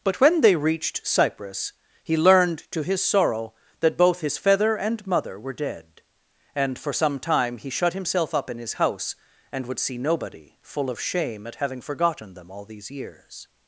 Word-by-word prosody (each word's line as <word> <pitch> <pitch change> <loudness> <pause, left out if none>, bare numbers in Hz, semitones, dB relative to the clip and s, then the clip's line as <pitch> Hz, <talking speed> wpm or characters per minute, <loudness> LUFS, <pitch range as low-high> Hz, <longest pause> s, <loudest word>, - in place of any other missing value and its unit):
But 195 -2 -1
when 310 +5 +6
they 215 -7 +8
reached 160 +1 -1
Cyprus, 100 -2 0 0.3
he 160 - 0
learned 180 -1 +5
to 160 - -2
his 190 +4 0
sorrow 115 - +2 0.3
that 160 -1 +2
both 180 0 +4
his 150 -2 -1
feather 205 +3 +3
and 215 0 -3
mother 175 - -2
were 135 +5 -7
dead, 85 - -8 0.5
and 135 -2 -1
for 145 - -4
some 145 -1 0
time 125 -5 0
he 135 - -9
shut 175 +6 0
himself 180 -3 -1
up 145 -3 -1
in 120 - -6
his 120 -2 -5
house - - -1 0.4
and 130 -2 -5
would 130 - -5
see 130 - -1
nobody, 130 - -4
full 140 -3 -5
of 125 - -6
shame 115 - -3
at 115 - -10
having 130 -3 -4
forgotten 145 - -2
them 90 -1 -17
all 100 +1 -11
these 105 -1 -12
years. 140 -1 -12
145 Hz, 190 wpm, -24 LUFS, 120-180 Hz, 0.5 s, they